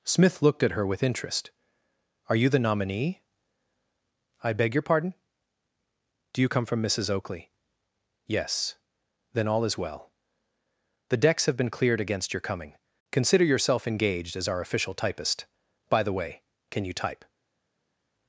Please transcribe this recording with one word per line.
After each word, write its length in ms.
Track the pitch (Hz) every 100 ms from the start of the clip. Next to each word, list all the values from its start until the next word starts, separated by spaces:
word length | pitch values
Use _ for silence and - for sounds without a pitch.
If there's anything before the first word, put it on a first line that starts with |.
Smith 380 | - - 180 -
looked 220 | 147 -
at 80 | 113
her 140 | 90
with 180 | 98 95
interest. 480 | 131 117 - - - _ _ _ _ _ _ _ -
"Are 80 |
you 140 | 113 131
the 100 | 135
nominee?" 640 | 113 104 98 98 151 185 _ _ _ _ _ _ _ _ _ _ _ _
"I 80 | 120
beg 220 | 107 117
your 80 | 131
pardon?" 320 | - 160 175 - _ _ _ _ _ _ _ _ _ _ _
"Do 80 | -
you 80 | 127
come 160 | 131
from 160 | 113 117
Missus 280 | 107 - 98
Oakley?" 420 | 98 - 87 - _ _ _ _ _ _ _
"Yes." 500 | - 104 - - - - _ _ _ _ _
"Then 140 | 120 107
all 160 | 110
is 140 | 113 -
well. 340 | 85 71 - _ _ _ _ _ _ _ _ _ _
The 80 | 120
decks 280 | 147 160
have 120 | - 123
been 120 | 127
cleared 320 | - 123 107
against 320 | 98 98 -
your 80 | 92
coming. 360 | - 92 76 - _ _ _
Consider 320 | 139 123 190
yourself 440 | 170 127 - 123 120
engaged 480 | 107 104 90 87
as 120 | 92 92
our 140 | 90
official 320 | 87 113 -
typist. 520 | - 104 - 80 - - _ _ _ _
By 120 | 113
the 120 | 104
way, 280 | 95 80 - _ _ _
can 120 | 110
you 100 | 95
type?" 300 | 90 90 67 - _ _ _ _ _ _ _ _ _